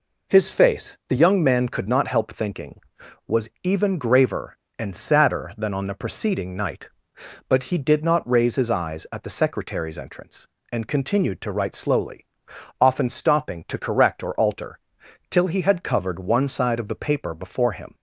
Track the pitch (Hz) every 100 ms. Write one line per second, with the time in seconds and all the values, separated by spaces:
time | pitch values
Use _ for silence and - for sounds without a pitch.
0 | _ _ _ 190 185 - 104 73 - -
1 | _ 123 165 202 147 123 123 - 98 127
2 | - 120 101 - 107 98 73 - _ _
3 | - - - 113 107 _ 175 196 196 180
4 | 117 127 123 90 58 _ _ - 104 90
5 | - 151 139 85 80 95 107 98 98 98
6 | 107 - 214 127 92 92 92 71 - _
7 | _ - - - _ 131 - 170 135 151
8 | 160 165 120 120 120 120 117 98 80 80
9 | - 110 101 - 160 - - 92 80 80
10 | 69 - - - - _ _ 117 113 139
11 | 135 202 143 90 - 98 101 - 143 123
12 | 82 - _ _ _ - - _ 131 -
13 | 123 - 165 139 - 87 - - - 110
14 | 117 - 90 - 107 - - - _ _
15 | - - _ 175 180 185 160 190 - 120
16 | 92 87 92 120 139 - 123 117 107 107
17 | - 147 85 80 90 - 120 90 57 -